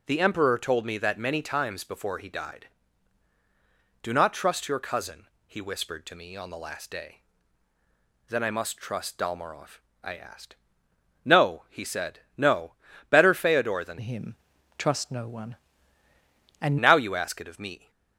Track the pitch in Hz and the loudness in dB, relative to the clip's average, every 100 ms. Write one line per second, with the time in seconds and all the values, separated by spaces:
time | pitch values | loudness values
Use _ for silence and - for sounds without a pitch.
0 | - 147 190 170 143 120 - 123 113 107 | -2 2 2 4 4 4 2 2 2 0
1 | 107 101 120 151 - 139 127 95 - 98 | 0 0 -2 -2 -2 -2 -2 -6 -10 -6
2 | 104 90 95 85 76 71 - _ _ _ | -4 -6 -8 -10 -10 -14 -20 _ _ _
3 | _ _ _ _ _ _ _ _ _ _ | _ _ _ _ _ _ _ _ _ _
4 | 113 127 202 - 185 175 - 135 - 120 | 0 4 4 4 0 0 -4 -4 -2 -4
5 | 95 76 _ _ _ 107 98 95 - 80 | -4 -12 _ _ _ -10 -8 -6 -8 -10
6 | - 85 87 95 90 85 78 76 - 87 | -12 -14 -14 -12 -10 -10 -10 -12 -10 -12
7 | 80 - _ _ _ _ _ _ _ _ | -12 -18 _ _ _ _ _ _ _ _
8 | _ _ _ 117 113 107 110 - - 95 | _ _ _ -2 0 -2 -4 -8 -6 -6
9 | - - 90 87 82 78 - - _ _ | -6 -4 -4 -4 -10 -14 -20 -20 _ _
10 | 90 90 - - - - _ _ _ _ | -12 -12 -14 -18 -20 -20 _ _ _ _
11 | _ _ 127 180 110 80 _ - 98 98 | _ _ -6 -2 -2 -6 _ -14 -8 -8
12 | 85 - _ - 143 101 82 _ - - | -8 -12 _ -2 -2 -2 -6 _ -20 -20
13 | _ 143 180 175 170 151 117 92 87 87 | _ 8 8 4 4 2 2 -2 -4 -8
14 | 110 113 - 113 _ _ _ - 156 135 | -8 -8 -10 -14 _ _ _ -2 0 0
15 | - 123 117 117 110 120 _ _ _ _ | -4 -6 -8 -10 -12 -14 _ _ _ _
16 | _ _ _ _ _ _ 151 143 120 160 | _ _ _ _ _ _ 2 6 8 8
17 | 107 92 85 - 85 82 101 87 _ _ | 6 -2 -2 -6 -12 -10 -10 -10 _ _
18 | _ | _